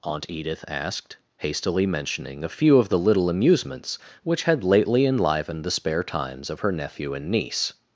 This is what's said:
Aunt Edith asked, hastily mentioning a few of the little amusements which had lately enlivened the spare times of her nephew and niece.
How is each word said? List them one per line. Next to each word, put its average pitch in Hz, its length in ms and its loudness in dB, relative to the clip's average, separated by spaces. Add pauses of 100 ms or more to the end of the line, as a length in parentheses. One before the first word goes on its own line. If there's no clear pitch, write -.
Aunt 76 260 -4
Edith 80 380 -8
asked, 76 500 -8 (200)
hastily 90 480 0
mentioning 71 580 -6
a 82 60 -6
few 151 280 6
of 110 120 4
the 90 100 2
little 92 300 4
amusements 87 680 0 (260)
which 165 200 -2
had 156 200 2
lately 107 420 4
enlivened 80 580 0
the 87 80 -4
spare 82 320 -2
times 67 460 -6
of 78 120 -8
her 101 100 0
nephew 73 420 -6
and 71 160 -8
niece. 90 440 -4 (220)